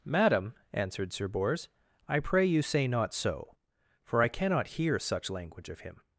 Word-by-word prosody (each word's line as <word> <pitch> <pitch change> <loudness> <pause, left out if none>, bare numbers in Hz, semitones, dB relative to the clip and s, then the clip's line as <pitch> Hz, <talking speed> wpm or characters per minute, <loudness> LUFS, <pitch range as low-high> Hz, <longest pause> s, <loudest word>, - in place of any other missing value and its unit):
"Madam," 100 +6 +3 0.2
answered 95 -2 -3
Sir 100 +1 -3
Bors, 125 - -2 0.4
"I 145 - +2
pray 185 +5 +3
you 165 -4 +4
say 145 -2 +1
not 120 -3 0
so, - - -3 0.5
for 115 - +2
I 120 - +6
cannot 185 +7 0
hear 160 -3 0
such - - -3
language 85 -3 -10
of - - -12
him." - - -15
120 Hz, 175 wpm, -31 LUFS, 95-160 Hz, 0.5 s, I